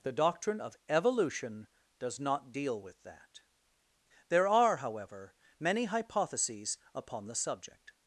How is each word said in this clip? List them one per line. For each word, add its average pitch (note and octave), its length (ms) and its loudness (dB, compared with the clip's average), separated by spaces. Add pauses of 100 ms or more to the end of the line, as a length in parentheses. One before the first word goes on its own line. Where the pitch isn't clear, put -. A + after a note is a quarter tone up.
The C3+ 80 -4
doctrine E3+ 480 0
of A2 180 -10 (120)
Evolution D#3 760 2 (320)
does B2 200 -6
not C#3 340 -2
deal B2+ 300 -4
with F#2+ 220 -18
that. - 380 -20 (880)
There F3 180 6
are, G#3+ 300 6
however, G#2 580 -8 (240)
many G3+ 280 0
hypotheses F3 920 -2 (160)
upon A#2+ 320 -8
the A2+ 80 -10
subject. - 580 -6 (140)